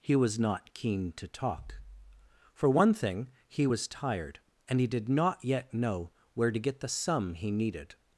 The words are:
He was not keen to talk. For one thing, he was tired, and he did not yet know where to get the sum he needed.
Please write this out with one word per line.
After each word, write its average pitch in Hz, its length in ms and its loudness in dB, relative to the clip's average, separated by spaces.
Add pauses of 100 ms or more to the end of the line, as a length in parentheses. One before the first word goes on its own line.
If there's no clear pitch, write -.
He 143 140 2
was 117 240 4
not 107 340 0
keen 95 400 -2
to - 140 -12
talk. - 480 -6 (760)
For - 160 4
one 185 240 6
thing, 107 360 -2 (180)
he 143 200 0
was 123 220 0
tired, 98 520 -6 (300)
and 127 120 2
he 127 60 4
did 113 220 -2
not 156 360 0
yet 127 300 -4
know 104 360 -2 (240)
where 117 160 2
to 110 80 -2
get 131 220 -4
the 127 80 -6
sum 104 460 -2
he 98 160 -6
needed. 104 460 -4 (220)